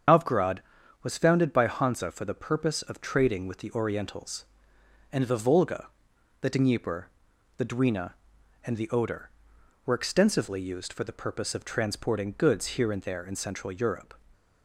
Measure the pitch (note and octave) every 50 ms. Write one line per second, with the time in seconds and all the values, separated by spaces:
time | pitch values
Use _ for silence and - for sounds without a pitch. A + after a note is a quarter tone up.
0 | _ - D#3+ E3 E3 - C3 G#2 F#2 F#2 F#2+ - _ _ _ - - - _ _
1 | - B2+ - - - E3 E3+ F3 F3 C#3+ - C3 A#2+ G#2+ - - C#3 B2+ A#2 -
2 | G2 E2+ - - G#2+ F#2 - - - - D#3 D#3 - D#3+ D3 - - - B2 -
3 | - - - C#3 C3 B2 G#2 F2+ F#2 F#2 F2+ - - G#2 - A#2 A2 G#2+ G2+ G#2
4 | G2+ F#2+ - F#2+ - - - - - _ _ _ _ _ _ _ _ _ _ _
5 | _ _ - C3+ C3 A2+ B2 A2 G#2+ B2+ D3 F#3 E3 - - - - - _ _
6 | _ _ _ _ _ _ _ _ - C3+ - C3+ C3+ C3 A#2+ G#2+ - F#2+ E2+ F2
7 | - - _ _ _ _ _ _ _ _ _ - B2+ A2 A#2+ A#2+ C3 B2+ A2 F#2+
8 | F2 F2+ - _ _ - _ _ _ _ _ _ - - A#2+ G#2 A2 - B2 A#2+
9 | A2+ G2+ E2+ - - - _ _ _ _ - _ - _ _ _ _ - B2 A#2+
10 | - - - F3+ G3 G#3+ - - A2+ - G2 F#2+ F#2 F#2 F2+ F2+ F2+ - - -
11 | A2+ - - - - A2+ - - G#2 - - G#2 - - - - A2+ G#2 - -
12 | - C3 A2+ G2+ G2 G#2 G2+ - E3+ D3+ A2 F2+ - - - - B2 G#2+ G#2 F#2+
13 | - G2+ F#2 F2 F2 F#2+ G2 - - G#2+ F#2+ - - G2 F#2+ F#2 A#2+ A2+ F2+ -
14 | - _ - - _ - - _ _ _ _ _